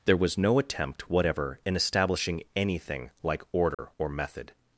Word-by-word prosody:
There 95 - +7
was 90 +1 +1
no 105 +6 +5
attempt, 135 - -2
whatever, 80 -6 +1
in 95 -1 0
establishing 90 -2 +2
anything 85 -10 -2
like - - -2
order 85 -4 0
or 80 - -1
method. 70 0 -7
90 Hz, 150 wpm, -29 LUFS, 75-95 Hz, -, There